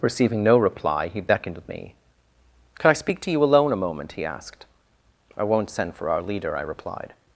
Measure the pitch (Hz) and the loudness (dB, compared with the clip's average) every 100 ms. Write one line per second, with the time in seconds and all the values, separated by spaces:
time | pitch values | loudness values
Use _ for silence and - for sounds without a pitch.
0 | 127 - 120 113 107 120 101 - 78 76 | 0 2 2 4 6 6 4 0 -2 -2
1 | 82 98 90 101 95 85 - - - _ | -2 -6 -6 -6 -6 -12 -12 -12 -14 _
2 | _ _ _ _ _ _ _ - 160 151 | _ _ _ _ _ _ _ 2 2 2
3 | - 175 - 160 143 143 147 104 90 76 | -2 -6 -2 2 6 6 4 0 -2 -4
4 | 76 - 80 73 - - - _ _ _ | -10 -8 -8 -8 -14 -20 -20 _ _ _
5 | _ _ _ - 107 110 101 - 87 - | _ _ _ -6 0 0 0 -4 -6 -4
6 | 80 82 90 101 85 76 73 76 - - | -2 -2 -2 -6 -4 -6 -6 -8 -10 -12
7 | - - _ | -14 -18 _